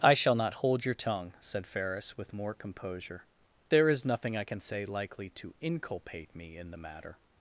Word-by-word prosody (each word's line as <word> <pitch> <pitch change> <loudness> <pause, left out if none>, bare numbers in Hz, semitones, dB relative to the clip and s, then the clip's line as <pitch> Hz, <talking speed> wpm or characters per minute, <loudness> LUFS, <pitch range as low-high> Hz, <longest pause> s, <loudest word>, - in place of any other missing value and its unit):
"I 145 - +12
shall 125 -2 +6
not 110 -1 +1
hold 130 -2 +2
your 125 -1 +1
tongue," 90 -7 -2
said 100 -3 -4
Ferris, 95 +2 -3
with - - -10
more 105 +1 -5
composure. 90 -2 -9 0.4
There 155 0 +9
is 145 -4 +3
nothing 120 -2 0
I 105 - -1
can 100 -1 -7
say 100 +2 -1
likely 100 -1 -6
to - - -11
inculpate 90 - -6
me 80 0 -14
in 85 0 -12
the 85 - -12
matter. 80 -1 -13
100 Hz, 195 wpm, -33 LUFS, 90-120 Hz, 0.4 s, I